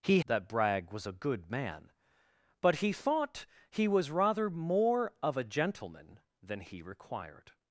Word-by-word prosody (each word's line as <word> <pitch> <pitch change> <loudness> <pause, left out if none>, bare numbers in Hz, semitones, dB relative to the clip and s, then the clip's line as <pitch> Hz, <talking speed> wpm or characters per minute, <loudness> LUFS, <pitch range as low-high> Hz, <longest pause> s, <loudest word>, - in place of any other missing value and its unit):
He 190 -1 +6
that 95 -8 0
Bragg 105 -4 +1
was 105 -1 -8
a - - -5
good 95 - -4
man, - - -6 0.7
but 180 -1 +6
he 205 0 +1
thought 290 +5 -1 0.3
he 215 0 +2
was 190 -7 +3
rather 210 +5 +3
more 205 +8 +2
of 145 - 0
a 130 - +1
gentleman 125 - -4 0.2
than 100 +1 -7
he 90 0 -13
required. 95 +3 -12
155 Hz, 155 wpm, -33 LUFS, -, 0.7 s, He